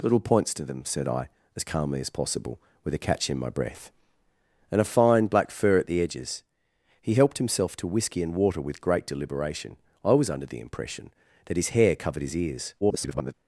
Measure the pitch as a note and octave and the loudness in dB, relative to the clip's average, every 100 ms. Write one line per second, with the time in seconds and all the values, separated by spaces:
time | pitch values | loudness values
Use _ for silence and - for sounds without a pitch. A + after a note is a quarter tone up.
0 | A#2 A#2 - A2+ - - C#2 C2 C2 - | 4 2 4 2 2 -6 -8 -8 -6 -4
1 | C2+ B1+ B1+ _ _ - - D#2+ D2 C#2 | -2 -4 -6 _ _ -12 -4 -2 -2 -2
2 | C2 - C#2+ - A1+ A#1+ _ _ - D2 | -4 -4 -4 -4 -6 -12 _ _ -6 -4
3 | - - - C2+ B1 C#2 A#1 - - _ | -2 -2 -2 -4 -4 -4 -4 -6 -20 _
4 | _ _ _ _ _ _ _ G#2 G#2 - | _ _ _ _ _ _ _ 0 2 4
5 | A#2 A2+ A2 G#2 - - G#2 F#2 - F2 | 6 6 4 2 0 0 4 4 2 -2
6 | E2+ C2+ B1 - _ _ _ _ _ _ | -2 -4 -10 -12 _ _ _ _ _ _
7 | - A2 C#3+ - B2 - F2+ - F2 G#2+ | 0 4 4 4 -2 0 -2 -2 -2 -2
8 | - F2+ E2 E2+ G2 E2+ C#2+ C#2+ F2+ F2 | -2 -4 -2 2 2 2 -6 -4 0 0
9 | - C#2 C#2+ C#2 D2+ D#2 - - _ _ | 0 -8 -6 -4 -4 -6 -12 -16 _ _
10 | G2 C#3 C3+ C#2 C#2 A#1 A#1+ - - - | 2 4 4 -4 -6 -10 -10 -10 -10 -10
11 | - _ _ _ - F2 F2 A#2 A2 D2+ | -16 _ _ _ -4 -2 2 4 4 4
12 | D#2 C#2+ C#2 E2 E2+ B1+ - _ G2+ - | -2 -4 -4 -2 -4 -6 -10 _ 0 0
13 | C2+ C2 C2 - | -4 -6 -6 -12